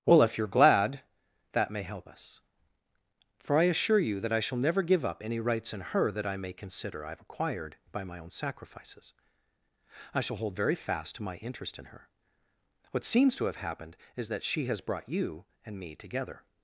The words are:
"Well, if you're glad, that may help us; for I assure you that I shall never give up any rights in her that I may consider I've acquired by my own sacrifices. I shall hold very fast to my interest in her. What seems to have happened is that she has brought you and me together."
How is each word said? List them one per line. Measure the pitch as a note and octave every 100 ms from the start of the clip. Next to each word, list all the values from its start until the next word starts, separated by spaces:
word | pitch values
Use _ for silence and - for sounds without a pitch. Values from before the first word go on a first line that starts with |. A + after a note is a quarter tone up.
"Well, | - E3
if | A2
you're | - G#2+
glad, | A#2+ D3+ G#2+ G#2+ C#3 _ _ _ _ _
that | A#2+ G#2+
may | G#2
help | F#2 G2+ -
us; | - - - _ _ _ _ _ _ _ _ _ _
for | - D3
I |
assure | F3 E3 - G#3+
you | C3 G2
that | G#2+
I | A2
shall | - B2
never | C3+ F3+
give | E3+ F3+
up | A#2 -
any | G#2+ A2+
rights | A#2 A2+ -
in | G#2
her | F#2 G3+ B2+
that | G2
I | G2 G2
may | F#2
consider | - F#2+ - G#2 E2
I've | D2+ D#2+
acquired | - - D#3+ G2+ D#2+ - _
by | G#2
my | F#2+ F2
own | E2
sacrifices. | - C#3+ - G#2+ - - - - _ _ _ _ _ _ _ _ - -
I | C#3
shall | - G#2
hold | G#2+
very | F#2 A2 F3
fast | - E2+ D#2 -
to |
my | G2+ F2
interest | A#2 B2 F#2 -
in | -
her. | - - _ _ _ _ _ _ _ _
What | -
seems | - A#3+ C#4 -
to |
have | G#2 -
happened | F#2 D#2+ D#2+ - -
is | - G#2+
that | G#2
she | - D#3+
has | B2+ G#2+
brought | - F2+ -
you | F3+ B2 D#2+ - _
and | - G2+
me | F2
together." | D2+ F#2+ B2+ B2 C#2+ _ _